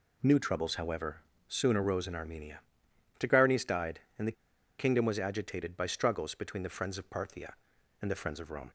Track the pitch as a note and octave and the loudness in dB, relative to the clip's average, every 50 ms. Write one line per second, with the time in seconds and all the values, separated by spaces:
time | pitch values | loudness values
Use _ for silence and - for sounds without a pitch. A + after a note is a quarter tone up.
0 | _ _ _ _ - C3 D3 C#3 - - F#2+ D#2 E2 D#2+ - - E2 E2 E2 E2 | _ _ _ _ 4 6 6 6 4 0 0 0 0 -2 -2 -4 -2 -4 -4 -2
1 | D#2+ D#2 D2+ - _ _ _ _ _ _ - - - B2+ A2+ G#2 G2 G2 F#2+ F#2 | -4 -6 -6 -8 _ _ _ _ _ _ -4 0 2 4 4 4 2 2 0 0
2 | F2+ F#2+ F2 E2 D#2+ D#2+ D#2+ D#2+ D2+ D2+ D2+ - _ _ _ _ _ _ _ _ | -2 -4 -6 -8 -8 -8 -10 -10 -10 -12 -14 -18 _ _ _ _ _ _ _ _
3 | _ _ _ _ - A#2+ - C3 C3 C3 C3 A#2+ - - F#2+ F2 E2+ E2 D#2+ - | _ _ _ _ 2 6 8 8 8 8 6 2 2 0 0 0 0 -2 -6 -8
4 | - _ _ - G#2+ A2 A2+ _ _ _ _ _ _ _ _ - - C3 B2+ B2 | -14 _ _ -4 -4 -4 -4 _ _ _ _ _ _ _ _ -2 0 4 4 4
5 | A#2 A2+ G#2 G#2+ F#2+ G2 G2 G#2+ F#2+ - - F#2 E2+ E2+ F2 - F2 F#2 - - | 4 2 0 0 -2 -2 -2 -4 -6 -4 -6 -6 -6 -6 -4 -4 -4 -4 0 2
6 | - A#2+ G#2+ - D#2 D#2 - - G2+ - - G2 F2+ F2+ - - F#2+ G2 F#2 F#2+ | 2 2 2 2 -4 -6 -6 -8 -8 -6 -6 -6 -6 -6 -4 -4 -4 -4 -4 -8
7 | - _ - F#2+ E2 - - C#2+ D2 - - _ _ _ _ _ _ _ _ _ | -10 _ -6 -6 -6 -6 -8 -12 -12 -12 -14 _ _ _ _ _ _ _ _ _
8 | - G2+ F#2+ - - E2 D2+ D#2 E2+ D#2 D#2 D2 C2 - | -2 -2 -2 -2 -2 -6 -6 -6 -10 -8 -8 -10 -8 -10